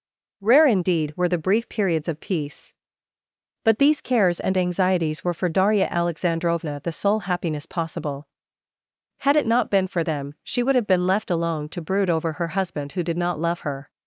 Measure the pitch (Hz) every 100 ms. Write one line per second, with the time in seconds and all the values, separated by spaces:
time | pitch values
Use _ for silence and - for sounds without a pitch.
0 | _ _ _ _ 196 269 311 196 180 170
1 | 151 151 180 170 185 220 - - 196 160
2 | 147 151 - 175 147 - - _ _ _
3 | _ _ _ _ _ _ 226 220 277 302
4 | - 247 185 175 185 190 180 175 185 185
5 | 160 156 180 170 180 165 196 214 180 175
6 | 170 165 175 165 170 170 156 143 - -
7 | 202 214 190 180 170 151 - - 165 -
8 | 151 143 - _ _ _ _ _ _ _
9 | _ _ 277 294 - 233 - 196 185 175
10 | 165 151 139 - - - 240 262 208 180
11 | 180 202 - 170 170 160 151 180 160 196
12 | 185 160 160 151 170 185 185 151 143 185
13 | 170 165 175 143 170 170 156 139 143 _